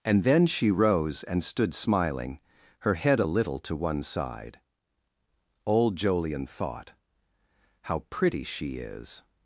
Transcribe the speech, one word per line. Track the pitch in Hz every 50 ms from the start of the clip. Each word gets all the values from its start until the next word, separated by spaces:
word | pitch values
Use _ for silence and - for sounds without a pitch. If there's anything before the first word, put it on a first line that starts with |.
| _
And | 110 104 101 85
then | 127 143 165 175
she | 165 - - 123 107
rose | 92 87 110 107 98 85 78 78 71 - -
and | - 90 90 85
stood | - - - 92 87 -
smiling, | - - 113 104 95 87 80 69 64 62 65 67 - _ _ _ _ _ _ _ _
her | - 110 95
head | 82 - 143 139 117
a | 98
little | 80 82 87 - 82 69 67
to | - - 82
one | 71 85 82 76 71 69
side. | - - 90 71 64 58 55 55 60 - - _ _ _ _ _ _ _ _ _ _ _ _ _ _ _ _ _ _ _ _ _
Old | 107 107 113 120 117 95
Jolyon | 80 101 98 92 87 82 80 73 67 67
thought: | 64 - - 101 69 60 60 - - - _ _ _ _ _ _ _ _ _ _ _ _ _ _ _ _ _ _
'How | - 90 78 - _
pretty | - - 185 180 - 73 62
she | - - - 78 71 64
is!' | 62 60 55 50 53 60 - - - _ _ _ _ _